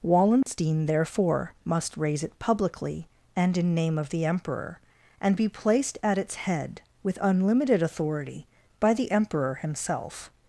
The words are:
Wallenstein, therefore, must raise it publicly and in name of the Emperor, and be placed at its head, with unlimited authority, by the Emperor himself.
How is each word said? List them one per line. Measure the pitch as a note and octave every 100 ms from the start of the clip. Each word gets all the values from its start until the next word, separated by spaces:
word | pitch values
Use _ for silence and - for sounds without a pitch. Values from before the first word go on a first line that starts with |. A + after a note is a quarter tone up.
Wallenstein, | E3+ F3 G3 A#3+ C4+ - D#3+ D#3 D#3
therefore, | D#3 D#3+ - F3+ C#3 - _
must | - E3 - -
raise | D3+ D3+
it | D#3+ _
publicly | - G#3+ F#3 - C#3+ D3+ D#3+ _ _
and | - F3+ F3
in | F3
name | E3 E3 D#3
of | D3
the | E3+
Emperor, | D#3+ F3 - C3 - - _ _ _ _
and | G3 F#3+
be | A3
placed | - G#3+ A#3+ C4+ -
at | G#3+ G3
its | -
head, | - - E3 C3 - _ _
with | G3 -
unlimited | G3+ F#3 F#3+ A#3+ C#4+ G3+
authority, | D#3+ - D#3 D3+ C3+ C3 - _ _ _
by | G#3+
the | A3+ B3+
Emperor | G#3 G#3+ D#3 C3 C3
himself. | D#3 D3 - C3 A2+ - - _